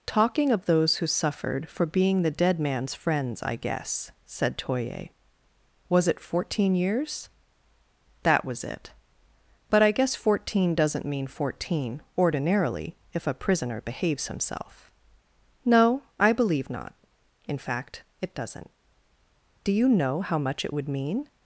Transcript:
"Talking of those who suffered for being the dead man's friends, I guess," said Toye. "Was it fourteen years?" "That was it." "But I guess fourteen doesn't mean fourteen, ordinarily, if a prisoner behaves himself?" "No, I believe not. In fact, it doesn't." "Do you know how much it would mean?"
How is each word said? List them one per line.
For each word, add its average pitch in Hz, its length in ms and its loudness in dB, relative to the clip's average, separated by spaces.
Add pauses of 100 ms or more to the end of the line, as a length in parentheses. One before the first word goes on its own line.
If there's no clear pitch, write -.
"Talking 247 460 2
of 202 140 0
those 160 320 4
who 165 100 -4
suffered - 600 -2
for - 160 0
being 185 360 2
the 165 100 2
dead 175 280 2
man's 135 340 -2
friends, 139 500 -2
I 113 120 -4
guess," - 560 -6 (140)
said - 320 -2
Toye. 120 540 -6 (760)
"Was 180 180 4
it - 120 0
fourteen 190 560 0
years?" 202 540 -2 (960)
"That 156 200 4
was 123 200 -6
it." - 300 -12 (760)
"But 214 140 6
I 214 80 6
guess 262 240 0
fourteen 190 600 2
doesn't 151 300 0
mean 139 220 -4
fourteen, 139 760 -4 (160)
ordinarily, 151 800 0 (160)
if - 140 -4
a 139 60 -2
prisoner 123 480 -2
behaves 143 460 -4
himself?" - 640 -8 (720)
"No, 233 400 6 (160)
I 214 140 6
believe 185 360 0
not. 85 240 -10 (540)
In 143 100 -4
fact, - 460 -8 (180)
it - 140 -8
doesn't." - 360 -10 (920)
"Do - 80 0
you 220 160 2
know 160 340 2
how 175 180 -2
much 139 260 -4
it - 80 -6
would 147 160 -4
mean?" 147 400 -4 (160)